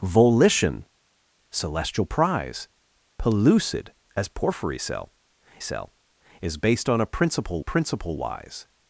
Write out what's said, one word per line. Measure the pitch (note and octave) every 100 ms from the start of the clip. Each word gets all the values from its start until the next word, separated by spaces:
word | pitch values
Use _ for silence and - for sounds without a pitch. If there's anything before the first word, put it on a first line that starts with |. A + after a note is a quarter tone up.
"Volition, | F#2 A2+ A#2+ A#2 G3 - F2 A1 - _ _ _ _ _ _
celestial | - E2+ D#2 - - G2+
prize, | - F3 D3+ C2 - - _ _ _ _ -
Pellucid | A#2+ G#2+ A#2 A3 - - - _ _
as | - G2+
porphyry | - - F3+ E2+ C2
cell | - G#1 G1+ _ _ _ _ -
cell, | - G1+ G1+ _ _ _ _ -
Is | F2 D#2
based | G#2+ A#2+ -
on | A#2
a |
principle | G#2+ - E3+ - - E2+
principle | - E3+ D#3+ B2 F2 D2
wise." | A#1+ - - - - _